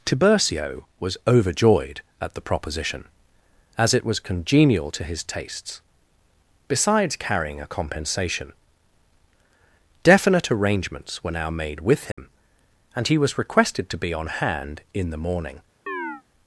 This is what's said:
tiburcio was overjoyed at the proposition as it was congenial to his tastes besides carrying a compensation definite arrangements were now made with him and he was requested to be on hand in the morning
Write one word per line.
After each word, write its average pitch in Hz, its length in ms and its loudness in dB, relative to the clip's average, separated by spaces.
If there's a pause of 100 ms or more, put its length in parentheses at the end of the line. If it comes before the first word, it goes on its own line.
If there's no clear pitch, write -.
tiburcio 127 760 2 (160)
was 90 180 -4 (100)
overjoyed 95 720 4 (180)
at - 140 -6
the - 80 -8
proposition - 640 -6 (720)
as 113 160 4
it 123 120 2
was 110 140 -2
congenial 92 720 2
to - 120 -8
his 85 200 -6
tastes - 580 -10 (880)
besides 202 480 2
carrying 76 460 -4
a 73 60 -12
compensation 78 840 -6 (1500)
definite 185 480 6
arrangements 101 720 -2
were 87 80 -4
now 82 180 -4
made 78 320 -6
with 113 240 2
him - 240 -12 (680)
and 120 120 -2
he 160 100 2
was 143 200 0
requested - 520 0
to 87 80 -8
be 85 160 -4
on 80 140 -4
hand 76 540 -4 (120)
in 92 160 -2
the 78 80 -6
morning 80 440 -6 (840)